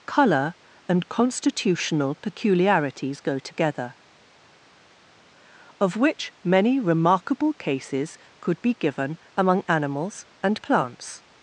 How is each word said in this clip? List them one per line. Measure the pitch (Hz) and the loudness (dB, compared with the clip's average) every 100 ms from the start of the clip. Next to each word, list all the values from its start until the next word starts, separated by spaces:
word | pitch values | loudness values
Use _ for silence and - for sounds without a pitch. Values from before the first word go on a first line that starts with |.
Colour | - - 262 143 147 - _ - - | -2 2 4 4 0 -6 _ -18 -2
and | 180 - | 0 0
constitutional | - 247 - 285 - - 170 - 156 139 | 0 0 0 -4 0 0 0 0 0 0
peculiarities | 147 214 - 220 180 190 185 143 - 135 139 | -4 -8 -4 0 2 4 2 0 -4 -8 -6
go | - 135 | -4 -4
together, | - - 160 139 123 - _ _ _ _ _ _ _ _ _ _ _ _ _ _ - - - - | -6 -2 -2 -2 -10 -12 _ _ _ _ _ _ _ _ _ _ _ _ _ _ -20 -20 -20 -2
of | 196 | 0
which | 208 285 - - _ | 2 0 0 -12 _
many | 175 185 214 269 | 2 4 4 2
remarkable | 190 165 170 185 - 277 302 | 2 2 4 2 0 -2 -2
cases | 294 - 135 - 135 151 - - _ | -2 -4 -6 -4 -6 -6 -10 -20 _
could | - 170 | -4 -2
be | 240 | -2
given | 240 156 135 135 165 - - | 0 -2 -2 -6 -6 -6 0
among | 185 185 - | 2 2 0
animals | 160 143 139 180 - - _ | -2 0 -4 -8 -10 -20 _
and | 196 214 | -2 -2
plants. | - 226 123 120 - - _ - | 0 0 0 -8 -18 -18 _ -20